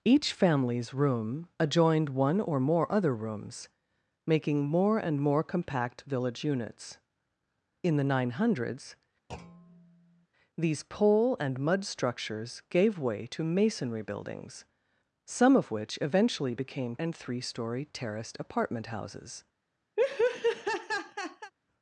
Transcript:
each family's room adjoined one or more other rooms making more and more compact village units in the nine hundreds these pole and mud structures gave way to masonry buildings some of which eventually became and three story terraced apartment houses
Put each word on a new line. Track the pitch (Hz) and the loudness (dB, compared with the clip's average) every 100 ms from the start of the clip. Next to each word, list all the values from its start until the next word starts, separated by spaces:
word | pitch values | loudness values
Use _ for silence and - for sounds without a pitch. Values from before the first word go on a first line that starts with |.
each | 214 277 - | 6 4 2
family's | - 185 143 127 120 117 | 2 4 4 2 0 -4
room | 131 143 120 110 143 170 - | 0 2 2 -2 -6 -10 -2
adjoined | 160 170 160 156 151 | 2 4 6 4 2
one | 131 135 185 | 2 2 2
or | 196 143 | 0 0
more | 131 170 151 | 2 2 2
other | 208 170 | 2 2
rooms | 117 110 107 110 - - _ _ _ _ _ | 0 -4 -6 -10 -14 -18 _ _ _ _ _
making | - 160 156 147 | 0 0 2 0
more | 143 170 202 220 | 2 2 2 2
and | 170 143 | 0 0
more | 147 143 | 2 2
compact | 165 185 - 131 120 - 139 | 0 -4 -2 -4 -4 -6 -6
village | 131 127 120 | -2 -2 -2
units | 156 135 107 - - - _ _ _ _ _ _ _ _ | -2 -2 -4 -10 -18 -20 _ _ _ _ _ _ _ _
in | 180 147 | 0 2
the | |
nine | 139 131 123 | 2 2 0
hundreds | 117 240 147 117 127 - - _ _ _ - - - - - - _ _ _ _ _ _ - | 0 0 0 -2 -6 -12 -20 _ _ _ -16 -16 -20 -20 -20 -20 _ _ _ _ _ _ -2
these | 160 151 | 0 0
pole | - - 208 214 240 254 | -6 2 4 6 4 0
and | 139 131 | -2 0
mud | 143 196 196 | 0 0 -2
structures | - 127 - - 107 117 - _ | -2 -2 -2 -8 -8 -8 -14 _
gave | 175 214 185 | 4 4 2
way | 127 104 117 | -2 -2 -6
to | - | -4
masonry | 160 180 214 - 127 113 | 0 2 2 0 -4 -4
buildings | 104 104 - - - - - _ _ _ _ _ | -6 -8 -8 -10 -12 -18 -20 _ _ _ _ _
some | - - 247 262 | -14 4 6 6
of | - | 4
which | 110 107 - | -6 -6 -4
eventually | 143 185 240 - 135 | 0 4 2 2 -2
became | 113 135 139 123 120 | -2 -6 -4 -6 -4
and | 165 | -4
three | 160 - 123 | -6 -8 -6
story | - - 117 123 147 | -6 -6 -4 -4 -8
terraced | - 117 107 113 - | -8 -6 -6 -8 -10
apartment | 156 - 226 117 110 | -4 -2 -2 -4 -6
houses | 107 104 101 - - _ _ _ _ _ - 539 - 480 480 453 - 381 427 - 403 311 - 370 - 392 _ _ _ | -8 -8 -12 -16 -18 _ _ _ _ _ -2 0 2 0 2 -2 -2 -4 -4 -4 -6 -6 -10 -10 -12 -20 _ _ _